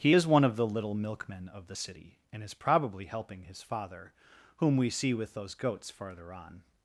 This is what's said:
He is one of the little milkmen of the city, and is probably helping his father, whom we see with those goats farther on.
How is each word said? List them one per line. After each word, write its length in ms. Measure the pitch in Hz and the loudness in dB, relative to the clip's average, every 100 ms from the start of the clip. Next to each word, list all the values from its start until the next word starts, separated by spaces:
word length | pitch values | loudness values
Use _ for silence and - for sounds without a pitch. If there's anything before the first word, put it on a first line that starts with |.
He 140 | 147 | 8
is 120 | 175 | 6
one 200 | 165 151 | 8 6
of 100 | 135 | 6
the 120 | 110 113 | 4 0
little 280 | 107 107 | 0 -2
milkmen 560 | 104 107 107 - 95 92 | -2 -4 -6 -10 -12 -12
of 140 | 101 87 | -14 -14
the 80 | |
city, 460 | 98 - 87 85 _ _ | -12 -10 -12 -20 _ _
and 140 | 110 | -12
is 100 | 107 | -12
probably 520 | - - 160 135 95 98 | -4 4 4 2 -6 -8
helping 380 | 110 - 95 | -8 -8 -14
his 180 | 92 92 | -14 -18
father, 500 | - 117 98 90 92 _ _ - - _ | -6 -6 -6 -12 -16 _ _ -20 -20 _
whom 180 | 160 135 | 2 4
we 140 | 123 | 2
see 240 | - 135 | 2 0
with 200 | 117 110 | 0 -2
those 200 | - 98 | -8 -12
goats 360 | - 127 98 - | -4 -4 -4 -10
farther 440 | - 98 87 85 | -12 -12 -12 -14
on. 320 | 92 82 87 _ _ | -16 -16 -20 _ _